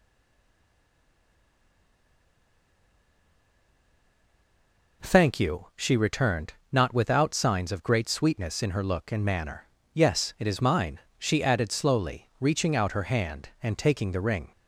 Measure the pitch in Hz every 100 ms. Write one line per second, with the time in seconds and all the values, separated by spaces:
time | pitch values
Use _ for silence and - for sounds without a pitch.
0 | _ _ _ _ _ _ _ _ _ _
1 | _ _ _ _ _ _ _ _ _ _
2 | _ _ _ _ _ _ _ _ _ _
3 | _ _ _ _ _ _ _ _ _ _
4 | _ _ _ _ _ _ _ _ _ _
5 | - 190 156 - 85 76 - - - 123
6 | 107 - 127 82 - - _ 131 127 123
7 | 110 131 156 - 127 95 90 95 - 117
8 | 117 - 156 156 85 - 110 95 98 85
9 | - 107 101 92 78 - _ _ _ 156
10 | 156 - - - 107 95 127 165 82 69
11 | _ _ - 151 131 123 110 - 147 123
12 | 85 - _ _ 135 160 170 139 101 101
13 | 92 127 85 71 - _ 120 104 151 139
14 | 101 90 104 101 71 _